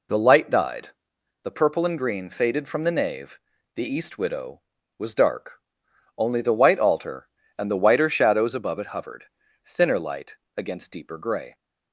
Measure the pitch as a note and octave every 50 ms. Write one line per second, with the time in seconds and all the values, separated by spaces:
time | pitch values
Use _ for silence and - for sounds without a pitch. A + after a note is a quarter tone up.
0 | _ _ G#2 G#2+ G#2+ B2 C#3 D#3+ - - C#3+ G#2+ D#2 B1+ A#1+ A#1 - - _ _
1 | _ _ _ _ _ _ _ _ _ G2+ - - D#3 D3+ D3+ E3+ E3+ F3 E3+ D3
2 | B2+ B2 G#2 F#2+ F#2 F2+ - - B2 A#2 A#2+ D3 C#3+ - - D3+ D#3 E3+ E3+ D#3+
3 | G#2+ F2 C#2+ C2 C#2 - - _ _ _ _ _ _ _ _ A2+ B2 A#2 C3+ D#3
4 | D#3+ - - - G2 E2 D2+ C#2+ B1+ B1+ C#2 _ _ _ _ _ _ _ _ _
5 | G#2 A2+ - - B2 F2 A#1+ - _ - - _ _ _ _ _ _ _ _ _
6 | _ _ _ - A2 A#2+ B2 A#2+ A2+ A#2+ A2+ A2 B2+ D#3+ F#3+ - - G2 E2+ D#2
7 | - D#2+ C2+ C2 _ _ _ _ _ _ _ - G#2 G2+ G#2 F#2+ F#2+ G#2+ A#2+ C3
8 | D#3 D#3 - - C3 A2 G#2 G#2+ A2+ A#2+ B2 B2 G2 F#2 E2 F#2 G2+ - - F#2
9 | - C2 A#1+ A#1 - _ _ _ _ _ _ _ _ - - - F3 D#3+ A#2+ F2+
10 | E2 D2 C#2+ C#2 C#2+ - - _ _ _ _ - F#2+ G2 F2+ F2+ - - - E2+
11 | - _ D#2+ D#2+ - A2+ A2 E2+ C2 A#1+ - _ _ _ _ _ _ _